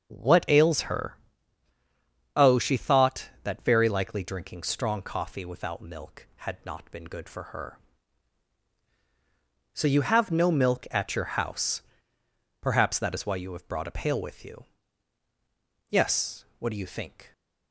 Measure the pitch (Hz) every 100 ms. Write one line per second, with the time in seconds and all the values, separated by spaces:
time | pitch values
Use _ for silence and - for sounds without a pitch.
0 | _ 104 110 170 - 147 160 147 - -
1 | 50 - _ _ _ _ _ _ _ _
2 | _ _ _ - 139 127 - 131 - 135
3 | 131 - - - 104 95 - 113 113 98
4 | 98 104 90 95 - 87 - - 139 107
5 | - 92 85 - 90 87 87 85 82 80
6 | 73 - - _ - 98 90 80 - -
7 | 82 87 82 - 87 82 73 - _ _
8 | _ _ _ _ _ _ _ _ _ _
9 | _ _ _ _ _ _ _ - 147 143
10 | 123 226 220 165 175 151 127 123 - 107
11 | - - 92 - 80 - - - _ _
12 | _ _ _ _ _ _ 135 117 107 -
13 | 98 92 - 95 92 87 _ 82 76 -
14 | 147 127 90 - - 87 - _ _ _
15 | _ _ _ _ _ _ _ _ _ 202
16 | - - - - _ _ 120 104 92 -
17 | 80 - - _ _ _ _